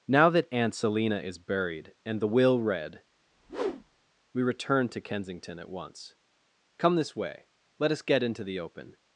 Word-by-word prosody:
Now 150 Hz, +6 st, +8 dB
that 170 Hz, -2 st, +3 dB
Aunt 115 Hz, -3 st, +1 dB
Selina 110 Hz, -1 st, +1 dB
is 95 Hz, -1 st, -9 dB
buried 85 Hz, -3 st, -4 dB
and 110 Hz, -1 st, -3 dB
the 110 Hz, -, +1 dB
will 130 Hz, +3 st, +6 dB
read, 110 Hz, -2 st, -3 dB, 1.3 s
we 125 Hz, -, 0 dB
return 125 Hz, +1 st, +1 dB
to -, -, -8 dB
Kensington 95 Hz, -4 st, -8 dB
at 85 Hz, -, -14 dB
once. -, -, -12 dB, 0.6 s
Come 170 Hz, +1 st, +4 dB
this 150 Hz, -3 st, -1 dB
way. -, -, -7 dB, 0.3 s
Let 155 Hz, +1 st, +2 dB
us 155 Hz, -, -2 dB
get 135 Hz, -4 st, +3 dB
into 115 Hz, -2 st, -2 dB
the 95 Hz, -1 st, -6 dB
open. 85 Hz, -, -13 dB
110 Hz, 165 wpm, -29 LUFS, 95-130 Hz, 1.3 s, Now